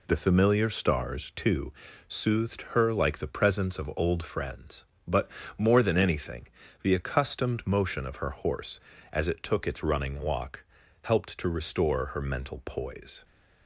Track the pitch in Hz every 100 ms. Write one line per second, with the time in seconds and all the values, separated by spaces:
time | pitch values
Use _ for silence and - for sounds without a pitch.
0 | - 80 98 90 101 104 110 - - 65
1 | 62 67 - - 113 76 69 - - -
2 | _ - 110 110 117 - - 120 113 110
3 | 76 - - - 104 101 95 - 71 -
4 | 85 87 82 - 69 - - - - _
5 | - 98 - - - - 107 123 104 85
6 | 95 76 - 58 - - - _ 98 92
7 | - - 139 - 123 120 - 101 92 -
8 | 64 - 71 - 85 67 - - - -
9 | - 78 80 - - 107 - 69 78 76
10 | 67 71 76 65 64 - _ _ _ _
11 | - 113 - - 90 85 - - 80 67
12 | 67 73 69 67 65 67 - - 64 -
13 | - - - _ _ _